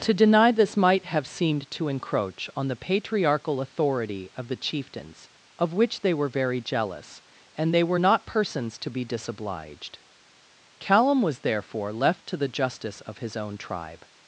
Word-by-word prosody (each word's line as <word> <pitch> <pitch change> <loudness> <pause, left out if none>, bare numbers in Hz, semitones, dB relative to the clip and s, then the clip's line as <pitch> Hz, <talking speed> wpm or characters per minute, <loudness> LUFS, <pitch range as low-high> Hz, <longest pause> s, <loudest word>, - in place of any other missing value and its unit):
To 225 - +3
deny 220 +2 +8
this 220 -4 +3
might 190 -1 +5
have 155 -5 -2
seemed 150 -5 -1
to 160 - -3
encroach 130 -8 -3
on 135 - -2
the 130 - -2
patriarchal 155 - 0
authority 120 - -2
of 130 -2 -9
the 130 - -4
Chieftains, 120 - -7 0.3
of 170 -1 0
which 230 +4 +1
they 195 - +3
were 145 -4 0
very 130 -2 -1
jealous, 110 -5 -5 0.3
and 160 +2 0
they 170 0 +5
were 175 +1 +1
not 190 +5 +4
persons 145 - -2
to - - -6
be 125 +1 -4
disobliged. 105 -10 -8 0.8
Callum 250 +7 +5
was 155 - 0
therefore 105 0 -3
left 135 +10 +1
to - - -5
the 140 - -1
justice 125 -6 -4
of 110 -1 -13
his 115 -2 -8
own 105 -2 -6
tribe. 85 -4 -10
135 Hz, 170 wpm, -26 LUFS, 110-180 Hz, 0.8 s, deny